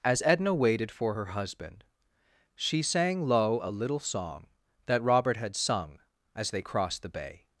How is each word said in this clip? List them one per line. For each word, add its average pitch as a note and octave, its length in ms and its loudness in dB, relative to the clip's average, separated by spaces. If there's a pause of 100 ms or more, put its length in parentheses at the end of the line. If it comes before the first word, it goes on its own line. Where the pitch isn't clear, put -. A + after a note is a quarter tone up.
As B2 200 2
Edna F3+ 320 4
waited A2+ 380 2
for A2 220 -2
her G#2+ 140 -4
husband F#2+ 560 -8 (720)
she - 280 -2
sang F3 440 0
low A2 360 4
a F#2 80 -4
little A#2+ 280 -4
song E2+ 480 -6 (400)
that A#2+ 160 2
Robert B2 340 4
had G#2+ 180 -6
sung E2 440 -2 (360)
as G#2+ 160 -4
they G2 120 -4
crossed F#2+ 400 -2
the F#2 60 -12
bay. D2 380 -10 (140)